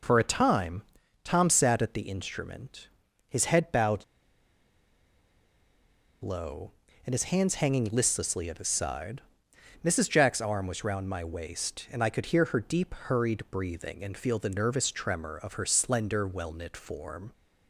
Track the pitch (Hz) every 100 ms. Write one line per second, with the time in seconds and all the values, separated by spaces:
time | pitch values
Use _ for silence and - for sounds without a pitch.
0 | - 120 110 - 262 139 87 90 - _
1 | _ _ - 175 175 - 127 117 113 107
2 | 98 95 - - 87 90 131 - - _
3 | _ _ _ 120 - 165 - 123 107 104
4 | - _ _ _ _ _ _ _ _ _
5 | _ _ _ _ _ _ _ _ _ _
6 | _ _ 101 90 80 78 101 _ _ _
7 | - 127 - 185 190 - 143 135 107 113
8 | - - 82 - 85 76 - - 76 65
9 | 87 135 - _ _ _ - - 165 208
10 | - 156 131 - 110 101 95 87 107 98
11 | 95 92 85 85 80 85 - - - 123
12 | 113 - - 165 160 123 - 165 180 -
13 | - 127 117 107 - 95 92 85 80 -
14 | 101 98 131 113 104 95 113 135 - -
15 | - 87 78 78 104 - - - - 120
16 | 107 107 98 90 82 82 85 - - 76
17 | 78 80 110 - _ _